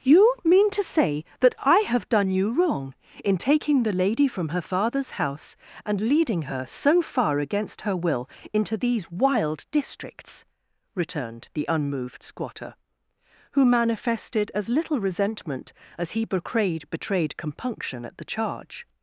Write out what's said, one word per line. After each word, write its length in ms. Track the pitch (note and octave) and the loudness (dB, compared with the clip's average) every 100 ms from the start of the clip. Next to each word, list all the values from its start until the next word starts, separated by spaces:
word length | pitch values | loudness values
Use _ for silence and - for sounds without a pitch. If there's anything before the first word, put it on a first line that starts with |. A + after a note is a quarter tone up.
"You 320 | C4 E4+ A4 C5+ | 8 8 8 4
mean 280 | E4 F#4 G#4 | 4 6 6
to 100 | G4+ | 2
say 420 | F#4+ - F3+ D3 - _ | 0 2 2 0 -6 _
that 120 | B3+ - | 2 4
I 220 | - F4+ | 4 4
have 280 | G#4 A#3 - | 4 -2 2
done 220 | A3 F#3+ | 2 2
you 200 | F#3 G3+ | 2 2
wrong, 440 | B3 F4+ F3 C3+ - _ - | 2 0 0 -6 -14 _ -6
in 140 | - | -2
taking 480 | F#3+ - D4+ - C#4+ | 0 2 0 2 2
the 140 | A3+ F3+ | 2 0
lady 320 | F#3+ A3+ C#4 | 0 2 0
from 200 | - D#3+ | 0 -2
her 120 | F3 | -4
father's 500 | - F#3 A3 C#4 C4 | -2 -2 0 -2 -4
house, 460 | - D3+ C#3+ - - - - | -2 -4 -4 -12 -16 -20 -12
and 160 | - G3+ | -4 -2
leading 420 | A3 D4 D#4+ F3 | 2 2 2 -2
her 220 | C#3 C3+ C3 | -2 -6 -6
so 340 | - C4+ F4 | 0 2 2
far 400 | - - F#3 C#3+ | 2 0 0 0
against 400 | C#3+ G3+ E3+ - | 0 -2 -4 -6
her 160 | A3 F#3 | -4 -2
will 320 | E3+ B2+ B2+ - - | 0 -2 -4 -14 -4
into 240 | G#3+ G#3+ A3 | -2 0 -2
these 340 | A#3+ A#3+ F3 | 0 -2 -4
wild 560 | E3+ C4+ C4 D#3 D#3 - | -2 0 2 0 -4 -2
districts," 720 | D4+ - - C3 - - - _ _ _ _ _ | -2 -2 -10 -10 -14 -20 -20 _ _ _ _ _
returned 540 | - E3+ D#3 A#2 - - | -6 -4 -4 -6 -10 -10
the 120 | D3+ C#3+ | -6 -2
unmoved 560 | D#3+ C#3+ C#3 B2 - | 0 0 -4 -6 -10
squatter, 540 | - - C#3 - - - _ _ _ _ _ _ _ | -14 -8 -10 -8 -14 -16 _ _ _ _ _ _ _
who 120 | - | 2
manifested 880 | B3+ A#3+ A#3 A3+ - A3+ - A3 G#3 | 4 4 2 0 -2 -4 -2 -2 0
as 140 | - G3 | -2 0
little 320 | B3+ E4+ C4+ | -2 0 -2
resentment 720 | F#3+ F3+ G3+ A3 - C3 - _ - - | 0 0 -2 -2 -6 -6 -8 _ -20 -8
as 160 | F3 | -4
he 120 | A3+ | -2
betrayed 640 | A3 F#3 - A#3 G3+ E3 - | -2 -4 -2 -2 0 -4 -6
betrayed 440 | D#3+ - F#3+ D#3 | -8 -2 0 0
compunction 680 | - D3+ - B3+ A3 - B2 | -2 -6 -4 -8 -6 -8 -8
at 140 | A#2+ - | -10 -12
the 60 | |
charge. 640 | D#3 - G#3+ A#2 - - - _ | -10 -4 -4 -6 -10 -16 -18 _